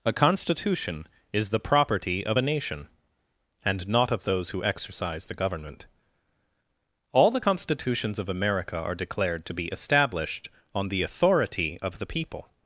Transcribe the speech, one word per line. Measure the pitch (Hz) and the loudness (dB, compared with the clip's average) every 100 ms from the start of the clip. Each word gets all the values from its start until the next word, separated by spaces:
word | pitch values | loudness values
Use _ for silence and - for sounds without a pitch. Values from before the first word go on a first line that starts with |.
A | 117 | -2
constitution | - 147 185 - 165 208 180 - 78 78 _ _ | 4 4 4 0 0 0 -2 -4 -8 -12 _ _
is | 104 98 | -2 0
the | 110 | -2
property | - 143 143 101 - 92 | 4 4 4 0 -2 -4
of | 104 127 | 0 0
a | |
nation, | 131 151 - 73 73 _ _ _ _ _ _ _ | 2 -2 -4 -8 -12 _ _ _ _ _ _ _
and | 101 95 92 | -2 0 2
not | 117 123 | 4 4
of | 110 | 0
those | - 95 87 | 0 0 0
who | 95 | -2
exercise | 101 - - - 90 80 | -2 -2 -8 -4 -4 -4
the | - | -8
government. | 92 95 85 76 - - _ _ _ _ _ _ _ _ _ _ _ _ | -2 -2 -2 -8 -14 -20 _ _ _ _ _ _ _ _ _ _ _ _
All | 127 185 | 6 6
the | 247 | 6
constitutions | 202 185 - 147 127 123 110 104 | 2 0 -2 -2 0 -2 -2 -2
of | 95 | -4
America | 92 104 98 - 85 | 0 0 0 -2 -6
are | 82 | -4
declared | 90 92 - 95 85 - | -4 -6 -2 -2 -2 -6
to | |
be | 85 82 | -6 -4
established | - - 143 139 90 78 - - _ _ | -4 2 4 4 0 -4 -6 -12 _ _
on | 101 98 | -4 -2
the | 95 | 0
authority | 80 - 180 180 107 - 80 80 | -2 2 4 4 2 -2 -4 -4
of | 92 - | -6 -6
the | 104 | -6
people. | 165 160 80 - _ | -4 -6 -10 -14 _